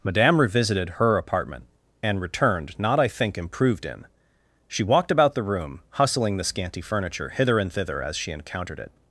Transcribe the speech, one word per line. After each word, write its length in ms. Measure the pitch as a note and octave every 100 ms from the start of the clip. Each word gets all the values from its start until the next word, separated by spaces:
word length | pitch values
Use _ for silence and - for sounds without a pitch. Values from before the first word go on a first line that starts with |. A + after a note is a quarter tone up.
Madame 380 | G2 F#2 B2+ E3
revisited 480 | A#2+ A#2+ A2 G2 F2+
her 260 | - A#2 G2+
apartment, 460 | - F#2 - B1+ - _ _ _
and 180 | G#2+ G2
returned, 540 | F2+ - C3 F2+ C#2+ -
not, 200 | G#2+ C#3+
I 80 | B2+
think, 300 | - A2 F#2+
improved 480 | E2+ - C3 G#2
in. 220 | D2 G#1+ - _ _ _ _ _ _
She 140 | -
walked 300 | G2+ D3 F3
about 240 | D#3 D3
the 80 | C3+
room, 380 | G2+ G2 D2+ C2+ _
hustling 460 | - C#3 - A2 F#2+
the 60 |
scanty 380 | F2 - F2+ -
furniture 480 | - G#2+ F2+ - C#2+
hither 300 | - C3 A2+
and 120 | F#2+
thither 300 | G2 D2+ C#2+
as 160 | C2+ -
she 140 | -
encountered 480 | D2+ - F#2+ F2 D2+
it. 120 | - _ _